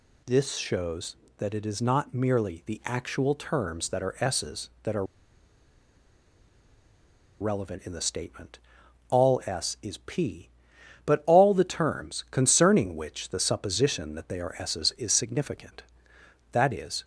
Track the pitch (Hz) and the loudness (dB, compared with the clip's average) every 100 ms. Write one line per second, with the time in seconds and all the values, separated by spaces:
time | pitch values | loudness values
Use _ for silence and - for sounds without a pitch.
0 | _ _ - 127 135 - - 101 87 82 | _ _ 0 2 2 -8 -4 -4 -2 -6
1 | - - - - 104 107 107 101 120 135 | -10 -16 -20 -8 -6 -4 -6 -2 0 0
2 | - 123 127 127 101 82 - 110 - 120 | -2 -2 2 2 0 -6 -10 -8 -6 -6
3 | - - 135 143 - 151 90 82 - 95 | -4 -2 -2 -2 -2 -2 -2 -6 -6 -4
4 | 95 - 131 - - - - _ - 104 | -4 -2 -2 -2 -6 -12 -14 _ -4 -4
5 | 95 _ _ _ _ _ _ _ _ _ | -4 _ _ _ _ _ _ _ _ _
6 | _ _ _ _ _ _ _ _ _ _ | _ _ _ _ _ _ _ _ _ _
7 | _ _ _ _ 104 101 95 92 - 85 | _ _ _ _ -4 -2 -6 -8 -8 -6
8 | - - 82 - 82 - _ - - _ | -4 -4 -10 -14 -20 -20 _ -20 -20 _
9 | _ 127 131 131 - 90 - - 107 - | _ 4 6 4 0 -4 -6 -8 -10 -12
10 | - - 143 85 - _ _ - - - | -8 -4 -4 -4 -18 _ _ -20 -20 -8
11 | - 147 - 175 202 190 180 - 151 87 | 0 2 8 8 8 6 0 0 -2 -2
12 | 76 - - - 131 - 175 208 95 78 | -10 -12 -4 0 4 6 8 6 2 -6
13 | 76 - - 90 - 113 104 92 139 - | -8 -10 -8 -4 -2 -2 -2 2 2 0
14 | 76 78 - 92 85 - 92 85 - - | -8 -10 -8 -8 -8 -8 -8 -2 -2 -2
15 | 110 - 117 120 - 95 - - - _ | 0 0 0 -4 -4 -8 -12 -20 -20 _
16 | _ - - _ _ 120 135 87 78 - | _ -20 -20 _ _ 2 2 0 -6 -8